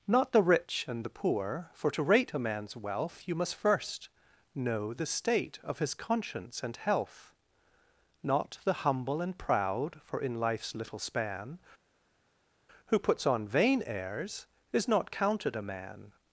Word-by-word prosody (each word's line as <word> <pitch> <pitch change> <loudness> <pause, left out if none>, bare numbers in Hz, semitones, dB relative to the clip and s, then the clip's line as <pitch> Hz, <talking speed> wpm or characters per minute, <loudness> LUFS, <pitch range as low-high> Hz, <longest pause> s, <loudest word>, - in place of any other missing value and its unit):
Not 250 +5 +5
the 225 - +9
rich 175 -2 +4
and 120 -2 -5
the - - -4
poor, 140 - -2
for 150 - 0
to 150 - -1
rate 220 - +6
a 145 - -1
man's 105 -3 -3
wealth, 115 +9 -5
You 175 -2 -2
must 175 +1 -1
first 210 -3 +1 0.5
know 115 -4 -2
the 160 +7 -3
state 230 +9 +1
of - - -5
his - - +1
conscience 230 -2 -3
and - - -4
health. - - -1 0.9
Not - - 0
the 190 -2 +1
humble 140 +1 +1
and 180 +1 -4
proud, 120 - 0
for - - -5
in 120 -4 -3
life's 115 -1 -1
little 110 -1 -8
span, 110 - -4 1.3
Who 220 - +4
puts - - +1
on 115 -6 +2
vain 250 - +5
airs, 100 - -5 0.3
is - - +3
not 215 -7 +3
counted 200 - 0
a 110 - -3
man. 95 +1 -10
135 Hz, 160 wpm, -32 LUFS, -, 1.3 s, the